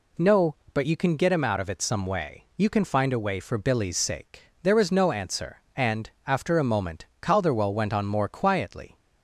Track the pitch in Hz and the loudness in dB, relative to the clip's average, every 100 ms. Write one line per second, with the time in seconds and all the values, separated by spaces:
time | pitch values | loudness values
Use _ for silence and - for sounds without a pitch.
0 | _ - 175 208 170 - - - 135 160 | _ 0 4 6 4 -2 -6 -2 0 2
1 | 180 151 180 180 127 98 92 95 - 107 | 2 2 2 2 0 -2 -4 -6 -2 -2
2 | 95 95 73 - _ - 208 220 190 135 | -2 -4 -6 -14 _ -2 0 2 2 0
3 | 135 123 104 95 - 113 131 123 98 92 | 0 -2 -2 -4 -4 -2 0 0 0 -2
4 | - 82 - - - _ 180 214 180 185 | -4 -6 -10 -20 -20 _ 2 2 2 2
5 | 185 107 92 - 73 - _ - 123 110 | 2 0 -6 -6 -8 -14 _ -2 -2 -2
6 | 110 _ - 135 - 170 131 107 90 78 | -6 _ -4 -4 0 0 2 0 -2 -8
7 | - _ - 196 175 117 101 104 104 104 | -18 _ 0 2 2 0 0 -2 0 0
8 | 101 104 101 - 196 185 95 - - _ | 0 -2 -2 0 0 0 -4 -10 -16 _
9 | _ _ | _ _